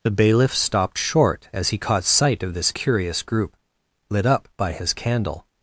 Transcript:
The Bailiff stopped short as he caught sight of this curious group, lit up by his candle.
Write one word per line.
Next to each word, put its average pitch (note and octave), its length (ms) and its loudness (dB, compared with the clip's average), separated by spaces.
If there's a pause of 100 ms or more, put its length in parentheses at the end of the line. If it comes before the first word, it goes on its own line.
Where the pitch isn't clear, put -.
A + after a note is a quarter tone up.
The A2+ 80 0
Bailiff A2 440 4
stopped - 420 -2
short - 560 0
as F#2 160 -4
he G#2+ 80 -2
caught G2+ 260 -2
sight - 380 2
of F2+ 140 -6
this E2+ 160 -2
curious F#2+ 520 -2
group, A2 340 -2 (540)
lit G2+ 160 0
up C3 300 2
by F#2 160 -2
his F2+ 220 -4
candle. G#2+ 520 -2 (180)